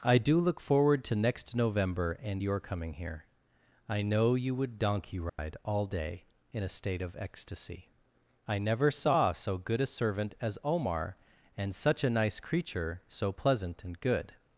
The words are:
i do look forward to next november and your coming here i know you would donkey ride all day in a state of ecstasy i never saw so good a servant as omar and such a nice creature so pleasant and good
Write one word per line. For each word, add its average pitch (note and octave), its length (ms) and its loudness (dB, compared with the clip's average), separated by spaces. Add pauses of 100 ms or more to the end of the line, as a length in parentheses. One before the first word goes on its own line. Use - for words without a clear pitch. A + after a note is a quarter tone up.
i B2+ 140 6
do C#3+ 220 6
look F3 200 2
forward C#3+ 460 4
to A#2 100 0
next A2+ 400 0
november F#2+ 680 2
and G2 200 -4
your G2 200 0
coming E2 320 -6
here D#2+ 320 -8 (640)
i G#2 120 0
know G#2+ 340 4
you B2+ 200 -2
would B2 240 -4
donkey G#2 400 0
ride E2 460 -6
all G#2 220 0
day F2+ 360 -4 (300)
in G#2+ 100 -4
a F#2 60 -2
state F#2 320 -4
of F2 180 -6
ecstasy - 680 -10 (580)
i G#2 120 0
never A2+ 320 2
saw C3+ 420 2
so F#2+ 240 -2
good A2+ 240 -2
a C3+ 60 2
servant G#2 540 -2
as G#2+ 220 -2
omar F#2 540 -2 (400)
and G2 180 -4
such - 300 2
a C3 40 4
nice A2 300 2
creature F2 680 -4
so G2 240 -2
pleasant G2 500 0
and F2 160 -10
good A2 360 -2 (220)